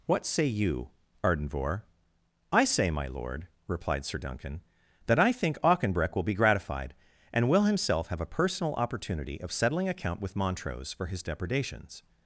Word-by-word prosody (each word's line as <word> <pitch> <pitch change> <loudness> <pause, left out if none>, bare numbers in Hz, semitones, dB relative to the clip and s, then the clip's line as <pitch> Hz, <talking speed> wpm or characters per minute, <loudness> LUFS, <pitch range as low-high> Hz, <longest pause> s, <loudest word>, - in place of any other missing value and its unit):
What 175 +3 +1
say 160 - +2
you, 100 - -1 0.3
Ardenvohr?" 75 +2 0 0.7
"I 235 +5 +7
say, 175 - +4
my 75 -3 -3
lord," 65 +5 -8 0.2
replied 85 -6 -3
Sir - - -3
Duncan, 70 +5 -9 0.4
"that 115 - +4
I 240 - +7
think 185 -12 -1
Auchenbreck 95 - +3
will - - 0
be 105 - 0
gratified, 100 - +2 0.4
and 115 +1 +3
will 190 +9 +6
himself 190 - +2
have - - -5
a - - -2
personal 175 - 0
opportunity 95 - -4
of - - -9
settling 180 +5 +1
account 175 - -4
with 95 -2 -7
Montrose 90 -10 -3
for 95 - -6
his 90 0 -6
depredations. 95 - -5
95 Hz, 160 wpm, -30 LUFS, -, 0.7 s, I